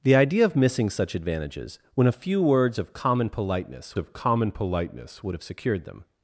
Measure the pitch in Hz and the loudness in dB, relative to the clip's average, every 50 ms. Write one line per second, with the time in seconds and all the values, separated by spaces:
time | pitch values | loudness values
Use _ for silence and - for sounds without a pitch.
0 | _ 131 131 131 139 139 175 220 233 202 - 143 131 127 - - 113 101 - - | _ 6 6 6 6 4 4 2 2 4 4 4 4 4 2 2 -2 -2 0 -2
1 | 98 - - 92 80 87 82 78 76 73 - 71 58 - - _ _ _ _ - | -4 -2 -4 -6 -4 -4 -4 -4 -6 -8 -8 -10 -12 -12 -16 _ _ _ _ 2
2 | 123 123 120 - - 180 196 196 180 151 135 131 127 123 110 - 90 - _ - | 4 4 2 0 -6 -4 0 2 2 4 4 4 4 2 0 -4 -8 -8 _ -4
3 | - 135 123 123 117 107 - - 101 95 92 92 - - 65 64 - - - - | -2 0 0 2 0 -2 -4 -4 -4 -2 -2 -4 -4 -8 -14 -16 -16 -6 -6 -6
4 | 78 _ _ - - 123 117 117 113 104 - - 104 92 87 87 87 - - 62 | -6 _ _ -4 0 0 2 2 0 -2 -2 -4 -4 -2 -2 -2 -2 -4 -8 -14
5 | 60 - - - - 98 87 85 - - - - - 131 107 90 76 - 50 - | -16 -16 -18 -10 -8 -8 -8 -8 -10 -14 -16 -6 -4 -2 -2 -2 -4 -12 -18 -18
6 | 92 _ _ _ | -20 _ _ _